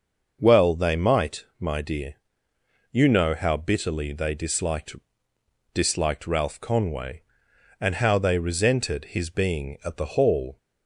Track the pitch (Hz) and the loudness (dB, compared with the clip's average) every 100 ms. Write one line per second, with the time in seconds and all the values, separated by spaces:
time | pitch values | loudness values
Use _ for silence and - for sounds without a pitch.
0 | _ _ _ _ 110 113 87 82 87 80 | _ _ _ _ 6 8 6 2 0 2
1 | 98 131 78 - - _ 82 76 73 73 | 2 2 0 -8 -18 _ -4 -4 -4 -6
2 | 67 - _ _ _ _ _ _ _ 117 | -6 -14 _ _ _ _ _ _ _ 2
3 | 143 104 80 78 87 76 78 104 - 76 | 4 4 2 0 -2 -2 -2 -2 -2 -4
4 | 73 76 78 76 82 - 85 78 - 76 | -6 -4 -4 -4 -4 -4 -2 -4 -8 -20
5 | _ _ _ _ _ _ _ - - - | _ _ _ _ _ _ _ -2 -2 0
6 | 78 73 - 80 73 - - 117 95 69 | -2 -2 -4 -2 -2 -6 -4 -2 -2 -6
7 | 64 - _ _ _ _ _ _ 98 87 | -10 -14 _ _ _ _ _ _ -6 0
8 | 120 101 95 90 85 82 107 127 - 76 | 2 2 2 0 -2 0 2 2 -2 -6
9 | - 95 82 - 95 78 69 65 87 - | -6 -6 -4 -2 -2 -2 -6 -10 -12 -8
10 | 76 - 135 76 64 - _ _ | -4 2 2 2 -4 -14 _ _